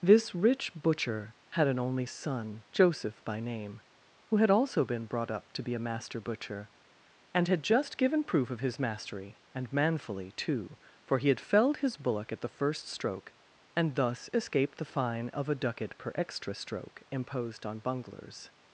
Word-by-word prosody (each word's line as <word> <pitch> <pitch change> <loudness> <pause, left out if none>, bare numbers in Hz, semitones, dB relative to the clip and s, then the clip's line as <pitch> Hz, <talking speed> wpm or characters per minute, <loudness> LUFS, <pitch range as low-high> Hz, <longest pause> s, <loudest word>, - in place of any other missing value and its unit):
This 220 +5 +9
rich 230 +10 +3
butcher 125 -10 0 0.2
had 155 -3 +4
an 135 -2 +2
only 125 0 -1
son, 110 -6 -5
Joseph 165 - +4
by 110 0 -3
name, 110 -2 -7 0.5
who 220 - +4
had 220 -1 +7
also 240 +8 +5
been 115 -2 -3
brought 115 +1 -3
up 105 -3 -6
to - - -4
be 120 - -3
a 120 - -2
master 115 0 -5
butcher, 105 -2 -7 0.6
and 180 0 +4
had 180 -5 +4
just 240 - +3
given 290 +4 +4
proof 140 - +2
of 125 -1 -5
his 130 +1 -1
mastery, 105 -4 -5
and 130 -2 -5
manfully 140 - 0
too, - - -3 0.3
for 135 - +3
he 140 +3 0
had 135 -4 +5
felled 250 +9 +5
his 270 -4 0
bullock 115 -7 -2
at 110 - -5
the 120 - -3
first 145 +4 -2
stroke, - - -5 0.4
and 165 -5 +2
thus 125 -2 0
escaped 145 - +1
the 160 - -4
fine 120 -4 -2
of 145 +2 -4
a 150 - +3
ducat 130 -4 -3
per - - -7
extra - - -3
stroke - - -8
imposed 125 -4 -5
on 110 +1 -5
bunglers. 125 +1 -7
130 Hz, 180 wpm, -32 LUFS, 115-160 Hz, 0.6 s, This